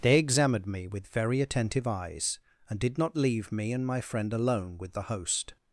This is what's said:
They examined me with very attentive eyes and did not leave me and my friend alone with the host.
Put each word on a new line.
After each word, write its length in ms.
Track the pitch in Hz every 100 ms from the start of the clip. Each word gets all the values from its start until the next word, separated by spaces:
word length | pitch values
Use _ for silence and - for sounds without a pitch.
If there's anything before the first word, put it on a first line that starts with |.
They 160 | 123 147
examined 480 | 151 127 143 110
me 220 | 98 95 90
with 200 | 101 -
very 360 | 117 113 131
attentive 440 | 135 127 113 135 120
eyes 540 | 98 85 78 - - _ _ -
and 100 | 107
did 200 | 123 135
not 180 | 160 156
leave 340 | 135 113 104
me 220 | 107 107
and 120 | 123
my 160 | 127 127
friend 320 | - 113 107
alone 460 | 113 120 117 90 87
with 140 | 92
the 100 | 104
host. 520 | 95 104 85 - - - _